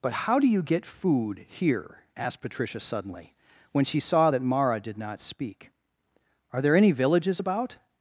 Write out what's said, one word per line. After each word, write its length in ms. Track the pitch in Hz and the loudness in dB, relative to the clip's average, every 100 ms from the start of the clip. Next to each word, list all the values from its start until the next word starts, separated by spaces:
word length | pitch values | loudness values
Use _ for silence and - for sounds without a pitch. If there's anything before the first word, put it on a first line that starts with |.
"But 120 | - | -4
how 260 | - - 254 | -4 0 2
do 80 | 269 | 4
you 160 | 208 | 2
get 200 | 156 165 | 0 -2
food 600 | - - 185 135 107 95 - | -2 -4 0 2 0 -8 -14
here?" 560 | - 175 110 - - _ - | -4 -2 -2 -6 -20 _ -8
asked 240 | 123 - | -6 -6
Patricia 380 | 123 - 117 110 | -10 -6 -6 -6
suddenly, 560 | - 110 98 87 78 _ _ _ _ | -6 -8 -8 -14 -16 _ _ _ _
when 140 | 143 | -2
she 140 | 135 151 | 0 -2
saw 320 | - 165 160 | 2 4 4
that 120 | 131 | 2
Mara 380 | 127 131 135 110 | 0 0 0 -2
did 180 | 110 104 | -6 -10
not 220 | 107 104 | -12 -10
speak; 540 | - - 123 - - _ _ _ _ _ _ _ _ | -14 -10 -10 -12 -20 _ _ _ _ _ _ _ _
"are 80 | 127 | 0
there 160 | 143 165 | 4 6
any 160 | 214 | 6
villages 480 | 131 131 175 175 185 | 4 4 2 2 -2
about?" 400 | 185 196 247 - _ _ | -4 -4 -6 -12 _ _